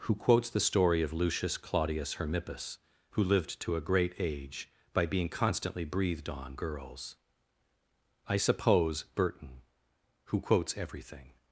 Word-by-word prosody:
(Who 110 - +2
quotes 120 +3 +5
the 105 -3 +3
story 90 -5 +4
of 80 0 -3
Lucius 85 +1 0
Claudius 80 -2 -1
Hermippus, 85 +3 -5 0.3
who 105 - +2
lived 95 -2 +1
to 85 - -2
a 80 - -2
great 90 +2 +2
age 70 -4 -5 0.2
by 85 - +3
being 90 -1 -1
constantly 85 0 -1
breathed 85 -1 -2
on 65 -1 -8
girls? 70 -5 -7 1.1
I - - +1
suppose 80 -2 +3
Burton 65 -1 -3 0.6
who - - -1
quotes - - +2
everything.) 70 -3 -10
80 Hz, 135 wpm, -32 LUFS, 75-90 Hz, 1.1 s, quotes